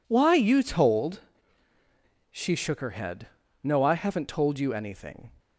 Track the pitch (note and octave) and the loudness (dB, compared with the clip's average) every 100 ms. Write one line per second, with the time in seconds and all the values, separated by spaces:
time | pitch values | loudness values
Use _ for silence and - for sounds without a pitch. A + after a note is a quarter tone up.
0 | _ A#3 D4+ F4 G#3 C4+ B3+ E3+ C3+ G#2+ | _ 2 4 4 4 2 2 2 4 4
1 | C#3+ G3 _ _ _ _ _ _ _ _ | -2 -8 _ _ _ _ _ _ _ _
2 | _ _ _ - - E3+ - D3+ B2+ G2+ | _ _ _ -10 -4 -2 -2 -6 -6 -8
3 | F#2 F#2+ - _ _ _ C#3 C#3+ C#3 E3 | -10 -10 -16 _ _ _ 0 2 2 2
4 | G3+ F#3 C#3+ - D3 C#3+ C#3 G#2+ G#2+ F#2 | -2 -6 -8 -2 -2 0 -4 -4 -8 -12
5 | D2+ - - _ _ | -16 -16 -20 _ _